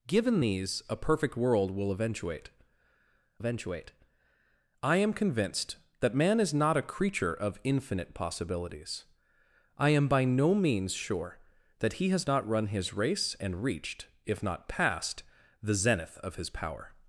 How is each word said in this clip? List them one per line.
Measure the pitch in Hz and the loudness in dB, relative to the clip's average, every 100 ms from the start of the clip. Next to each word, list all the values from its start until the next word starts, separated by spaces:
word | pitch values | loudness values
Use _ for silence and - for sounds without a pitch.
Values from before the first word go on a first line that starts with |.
| - | 2
Given | 196 247 220 | 2 4 4
these | 117 95 95 - - | 4 2 -2 -6 -6
a | 113 | -4
perfect | - 156 135 117 | 0 2 0 0
world | 123 110 98 | 2 4 2
will | 95 101 | 0 -2
eventuate | 95 113 107 87 80 - _ _ _ _ _ _ _ _ _ | 0 -2 -2 -6 -8 -12 _ _ _ _ _ _ _ _ _
eventuate. | 117 120 - 87 - _ _ _ _ _ _ _ _ _ | -6 -6 -6 -8 -10 _ _ _ _ _ _ _ _ _
I | 131 175 | 0 2
am | 214 | 2
convinced | 208 208 117 95 - - - _ _ | 2 0 2 0 -2 -8 -12 _ _
that | 120 | 0
man | 127 170 226 | 4 4 4
is | 185 | 2
not | 147 147 156 | 2 2 2
a | |
creature | - - 196 - 87 | -2 -2 -2 0 -2
of | - 104 - | -2 -4 -2
infinite | 135 135 - 95 - | 0 0 0 -4 -4
possibilities. | - 85 - 85 87 87 78 78 - - _ _ _ _ _ _ - | -6 -6 -4 -4 -4 -6 -10 -12 -12 -14 _ _ _ _ _ _ 0
I | 143 | 4
am | 151 143 | 4 6
by | 135 | 4
no | 131 127 151 | 4 4 4
means | 202 175 104 95 | 4 4 2 0
sure | - - 92 87 - - _ _ _ | -4 -4 -4 -4 -12 -20 _ _ _
that | 110 | -2
he | - 185 | 0 0
has | 185 156 | 2 2
not | 135 104 | 0 2
run | 110 107 | 0 0
his | 101 90 | -2 -4
race | 98 117 196 - | -2 -2 0 -4
and | - 98 87 | -4 -6 -2
reached, | 123 80 - - - _ | -2 -4 -8 -12 -16 _
if | - 104 | -6 -4
not | 101 85 - | -2 -6 -8
passed, | - 160 80 - - - _ _ _ | -2 0 -2 -8 -10 -16 _ _ _
the | 104 | -2
zenith | 101 107 101 80 - | 2 2 0 -4 -10
of | 95 - | -10 -8
his | 85 | -10
power. | - 82 65 - - | -6 -8 -8 -16 -20